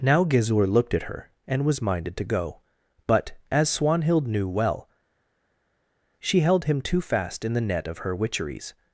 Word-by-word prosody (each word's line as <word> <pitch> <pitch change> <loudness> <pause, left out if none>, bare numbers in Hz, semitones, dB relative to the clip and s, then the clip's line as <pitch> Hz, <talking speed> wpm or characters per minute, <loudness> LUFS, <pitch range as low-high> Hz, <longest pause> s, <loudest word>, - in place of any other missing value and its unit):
Now 145 +7 +6
Gizur 115 - +3
looked 120 +5 +2
at - - -1
her, - - -11 0.2
and 135 +1 -1
was 145 -2 +1
minded 95 -6 -3
to - - -3
go; - - -4 0.4
but, - - +2 0.2
as 150 +2 +4
Swanhild 160 -1 +2
knew 105 -4 -2
well, 110 +5 -2 1.3
she 185 - +2
held 175 +1 +3
him 150 -3 +1
too 180 +6 0
fast 160 - -3
in 115 - -2
the 120 -1 0
net 85 -6 -3
of 80 - -9
her 95 -1 -4
witcheries. 110 +5 -4
125 Hz, 175 wpm, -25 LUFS, 105-155 Hz, 1.3 s, Now